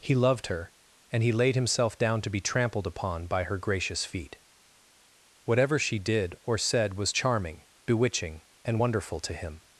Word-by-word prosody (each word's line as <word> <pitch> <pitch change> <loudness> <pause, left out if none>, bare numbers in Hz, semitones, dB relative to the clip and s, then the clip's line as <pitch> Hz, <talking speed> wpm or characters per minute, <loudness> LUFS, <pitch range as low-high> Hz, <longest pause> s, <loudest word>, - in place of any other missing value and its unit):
He 140 - +2
loved 125 -3 +3
her, 85 - -6 0.4
and 120 - +1
he 120 +1 +4
laid 120 +3 +4
himself 120 -3 +2
down 115 -2 +1
to - - -3
be 100 -1 -3
trampled 115 -2 0
upon 85 -4 -5
by 95 -1 0
her 100 +3 -4
gracious 95 -1 -1
feet. - - -9 1.0
Whatever 130 +6 +4
she 115 - +1
did 105 -3 -1
or 115 -3 -1
said 105 +1 +2
was 100 0 0
charming, 105 -12 0 0.2
bewitching, 110 -10 +1 0.2
and 115 -1 -1
wonderful 115 -3 -1
to - - -4
him. 80 -2 -10
110 Hz, 170 wpm, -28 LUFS, 95-120 Hz, 1.0 s, he